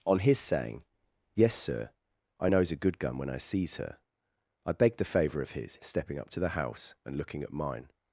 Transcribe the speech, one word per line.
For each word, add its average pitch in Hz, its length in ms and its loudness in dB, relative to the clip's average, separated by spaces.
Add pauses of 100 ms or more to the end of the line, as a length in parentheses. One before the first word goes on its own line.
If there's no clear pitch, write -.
On 95 140 6
his 131 200 4
saying, 60 440 -2 (520)
"Yes, 113 180 6
sir, 58 380 -4 (480)
I 92 100 2
knows 92 240 4
a 80 60 -2
good 92 220 0
gun 65 180 -4
when 67 120 -4
I 65 80 -4
sees 92 400 -2
her," - 220 -10 (680)
I 82 80 -2
begged 117 260 4
the 95 60 0
favour 76 360 2
of 65 100 -6
his - 300 -8
stepping - 380 -6
up - 120 -10
to - 80 -8
the 87 100 0
house 76 460 -6 (100)
and 69 120 -6
looking 73 260 -6
at - 80 -10
mine. 67 380 -6 (240)